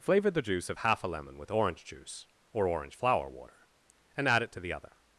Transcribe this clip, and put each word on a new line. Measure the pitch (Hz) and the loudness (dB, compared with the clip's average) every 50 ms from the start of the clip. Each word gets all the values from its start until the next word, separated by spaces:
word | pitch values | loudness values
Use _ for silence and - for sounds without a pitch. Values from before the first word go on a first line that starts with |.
Flavor | - - 185 202 196 208 | 4 4 4 6 4 4
the | 175 160 | 0 0
juice | 120 104 95 90 - - | 0 0 0 0 0 -4
of | 92 | -6
half | - - 113 110 - - | -2 0 0 0 0 0
a | |
lemon | 92 82 78 71 67 67 | -6 -6 -6 -8 -12 -12
with | 71 76 - | -14 -8 -2
orange | 101 110 107 92 78 - - | 2 2 2 2 0 -4 -14
juice, | - 78 69 69 - - - - _ _ _ _ _ - | -18 -18 -16 -14 -16 -16 -16 -18 _ _ _ _ _ 0
or | 110 98 90 | 2 2 2
orange | 85 78 71 71 - | 2 0 -4 -8 -8
flower | - - 123 123 87 69 69 | 0 2 2 2 2 0 -4
water, | 64 64 62 60 - - - _ _ _ _ _ _ _ _ _ _ | -12 -16 -18 -18 -20 -20 -20 _ _ _ _ _ _ _ _ _ _
and | - 143 131 | -2 2 4
add | 120 113 | 4 4
it | 113 - - | 2 -2 -8
to | 98 | -10
the | 90 87 | -6 -6
other. | 80 73 - - - _ _ _ _ | -6 -6 -8 -16 -20 _ _ _ _